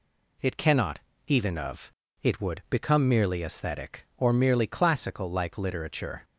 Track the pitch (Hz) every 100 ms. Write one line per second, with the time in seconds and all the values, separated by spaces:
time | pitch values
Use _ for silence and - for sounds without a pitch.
0 | _ _ _ _ 135 - 156 139 90 71
1 | _ _ - 139 98 82 69 - - _
2 | _ _ 131 - 95 78 _ 120 - 151
3 | 131 120 98 90 80 - 87 76 - -
4 | _ _ 123 120 131 123 113 - 175 151
5 | - - 92 90 87 - 95 90 78 -
6 | 78 - _